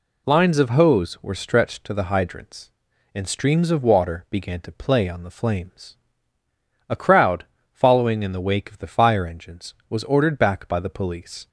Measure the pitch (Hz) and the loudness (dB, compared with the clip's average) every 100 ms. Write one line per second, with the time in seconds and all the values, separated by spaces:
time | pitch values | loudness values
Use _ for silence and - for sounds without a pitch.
0 | _ _ - 151 180 147 131 127 170 113 | _ _ 0 2 4 2 2 4 4 4
1 | 85 - 101 95 - 120 101 - - 101 | 0 -10 -10 -10 0 0 0 -6 -8 -6
2 | 90 98 92 - - - - _ _ _ | -2 -2 -2 -8 -20 -20 -20 _ _ _
3 | _ 104 95 - 135 160 170 160 123 98 | _ -10 -8 -4 0 0 0 0 4 4
4 | 87 82 - 101 95 90 - - - 131 | 2 -8 -6 -8 -6 -10 -12 -10 0 0
5 | 92 87 87 - 117 98 90 _ - _ | 0 -6 -14 -6 -4 -4 -8 _ -20 _
6 | _ _ _ _ _ _ _ _ - 117 | _ _ _ _ _ _ _ _ -10 -4
7 | - 190 110 87 - _ _ _ 127 127 | 4 4 4 -2 -10 _ _ _ 2 4
8 | 120 110 101 95 95 101 - - - - | 2 -2 -4 -4 -2 -4 -6 -16 -8 2
9 | 117 107 85 82 - 85 - _ _ 110 | 2 2 -4 -10 -18 -20 -20 _ _ -8
10 | - 143 160 147 104 95 - 87 92 - | -2 0 0 0 0 0 -4 -6 -4 -6
11 | 95 87 - - - | -6 -6 -12 -20 -20